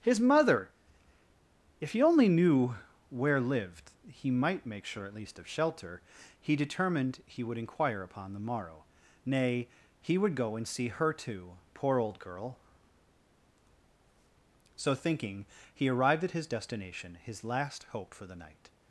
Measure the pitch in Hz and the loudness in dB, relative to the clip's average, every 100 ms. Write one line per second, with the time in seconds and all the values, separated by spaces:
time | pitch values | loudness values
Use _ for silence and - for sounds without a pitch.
0 | 226 226 247 294 254 120 92 _ _ _ | 4 4 8 8 8 4 0 _ _ _
1 | _ _ _ _ _ _ _ _ 151 220 | _ _ _ _ _ _ _ _ -6 4
2 | 311 339 220 170 175 135 123 110 - _ | 6 8 8 8 6 6 4 -2 -16 _
3 | _ 127 143 139 123 135 92 85 - _ | _ -2 2 2 2 -2 -4 -12 -20 _
4 | 214 127 139 123 151 190 127 104 - 110 | -20 -6 -2 2 2 -2 -8 -10 -10 -10
5 | 98 107 101 - 87 - 160 160 87 90 | -10 -12 -14 -14 -10 -2 -2 -2 -14 -14
6 | _ - - _ - 151 147 - 185 165 | _ -20 -20 _ -2 0 0 -2 0 0
7 | 131 127 - - 117 117 113 - 147 104 | -2 -4 -14 -10 -8 -6 -10 -2 -2 -2
8 | 92 - 95 101 107 120 87 80 _ _ | -8 -12 -12 -8 -6 -6 -8 -16 _ _
9 | _ _ 127 135 127 123 120 _ _ _ | _ _ -2 0 0 -2 -6 _ _ _
10 | - 180 208 131 117 110 113 - 120 - | -2 0 0 0 -4 -4 -8 -4 -6 0
11 | 160 156 - 98 90 90 _ - 139 131 | -2 -2 -8 -10 -12 -20 _ -4 0 0
12 | 107 101 95 90 120 127 _ _ _ _ | 0 -6 -14 -12 -12 -14 _ _ _ _
13 | _ _ _ _ _ _ _ _ _ _ | _ _ _ _ _ _ _ _ _ _
14 | _ _ _ _ _ _ _ - 147 131 | _ _ _ _ _ _ _ -4 -2 0
15 | 165 156 107 98 101 - - - 135 123 | -2 -4 -4 -8 -14 -20 -20 -2 0 4
16 | 131 160 180 170 151 113 - 113 92 - | 4 4 0 -6 -4 -6 -6 -10 -10 -14
17 | 87 85 - 104 113 127 139 - - 113 | -14 -14 -14 -10 -6 -4 -4 -10 -12 -12
18 | 92 - 95 87 80 76 - _ _ | -12 -16 -16 -16 -18 -20 -20 _ _